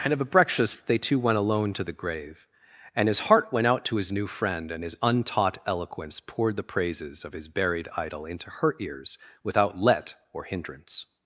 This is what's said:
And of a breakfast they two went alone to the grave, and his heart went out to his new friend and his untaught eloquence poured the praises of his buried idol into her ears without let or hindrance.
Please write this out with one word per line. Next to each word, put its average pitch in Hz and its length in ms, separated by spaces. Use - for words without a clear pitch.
And 143 100
of 139 80
a 135 40
breakfast - 600
they 117 100
two 135 220
went 117 180
alone 107 360
to 98 100
the 87 80
grave, 80 560
and 107 120
his 107 120
heart - 340
went 117 140
out 123 180
to 113 120
his 95 140
new 101 140
friend 85 460
and 82 120
his 85 200
untaught 117 640
eloquence 87 520
poured 110 380
the 101 60
praises 80 600
of 76 100
his 80 140
buried 87 480
idol 78 300
into 85 240
her - 300
ears 71 400
without 101 340
let 98 380
or 80 100
hindrance. - 640